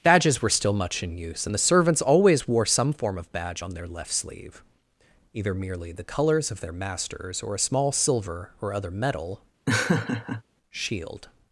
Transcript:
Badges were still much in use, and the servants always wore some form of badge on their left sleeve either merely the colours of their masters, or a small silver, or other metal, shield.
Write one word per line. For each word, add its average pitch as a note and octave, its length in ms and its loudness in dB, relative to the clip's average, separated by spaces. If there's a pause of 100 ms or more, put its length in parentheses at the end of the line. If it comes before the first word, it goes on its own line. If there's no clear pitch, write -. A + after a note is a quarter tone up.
Badges E3 380 6
were A2 80 2
still - 240 2
much F#2+ 300 -2
in F2 120 -6
use, E2 300 -8
and G#2+ 80 -2
the G2+ 60 -2
servants E3+ 420 4
always E3 460 6
wore A#2 180 4
some C3 260 2
form G2+ 280 -4
of D#2+ 120 -14
badge F2 320 -6
on F#2 100 -8
their E2+ 160 -10
left E2+ 260 -10
sleeve - 500 -8 (680)
either G2+ 220 -2
merely F#2 400 -6
the F2 100 -12
colours D#3 480 0
of G2+ 80 -8
their D#2+ 140 -8
masters, F#2 720 -8
or G#2 100 -6
a G2 60 -4
small C#3 340 0
silver, G2 580 -2 (120)
or G2+ 100 -4
other G2+ 180 -4
metal, F#2+ 520 -4 (1300)
shield. - 580 -8 (240)